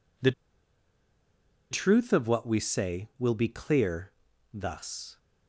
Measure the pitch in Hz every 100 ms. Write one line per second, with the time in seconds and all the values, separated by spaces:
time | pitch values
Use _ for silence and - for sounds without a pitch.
0 | _ _ 131 127 _ _ _ _ _ _
1 | _ _ _ _ _ _ _ - 185 226
2 | 240 180 113 117 117 110 - - 95 87
3 | 104 _ 120 110 113 - - 147 98 82
4 | 95 _ _ _ _ 107 92 - - -
5 | - - _ _